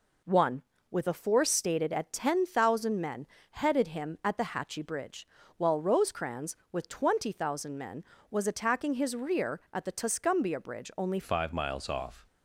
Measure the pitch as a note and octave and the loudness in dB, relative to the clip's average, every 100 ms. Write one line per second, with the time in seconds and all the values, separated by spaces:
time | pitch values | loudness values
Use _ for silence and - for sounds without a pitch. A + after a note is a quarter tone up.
0 | _ _ - F3+ C#3+ B2+ _ _ _ F#3 | _ _ 2 4 4 0 _ _ _ -2
1 | F3 E3 G#3 A3 D#4 - F#3 D#3+ D#3+ D#3+ | -2 -2 2 4 4 2 2 0 0 -2
2 | D#3+ - C4 F4+ F#4 B3 A3+ A3+ A3 G#3 | -4 -2 2 2 2 4 4 4 0 -2
3 | D#3+ A#2+ D3 - _ - D4+ C#4+ F3+ D#3+ | -2 -6 -12 -18 _ 0 2 4 2 -2
4 | D3+ E3 G3+ G#3 G3+ C3 C3 - D3+ D3+ | -6 -2 -2 -2 -2 -4 -6 -8 -6 -6
5 | - - - _ - _ E3+ D3+ E3+ C#4+ | -6 -14 -18 _ -20 _ 2 4 4 4
6 | G#4 - D3 A#2+ D#3 - _ F3 - - | 4 -2 -6 -4 -8 -10 _ -6 -6 0
7 | D4 G#4+ A3+ - D#3 D3 D3 C#3 A#2+ A#2 | 2 2 -2 -2 -2 -2 -6 -8 -8 -10
8 | - - _ G#3 G3+ - A3+ B3 D4+ B3+ | -12 -20 _ -2 -2 0 0 0 0 0
9 | C#4 A#3+ C#4 E4+ B2 D3+ _ F#3 F#3+ - | -2 -2 -2 0 0 -4 _ -6 -6 -4
10 | A3+ - E4 F#4 G3+ C#3+ - A#2 - - | -2 0 2 2 2 -2 -6 -10 -10 -4
11 | F#3 F#3+ - E2+ D#2+ E2 C#2+ C#2 - C#2 | -2 -2 0 0 0 -2 -2 -4 -4 -4
12 | C2 - _ _ | -4 -12 _ _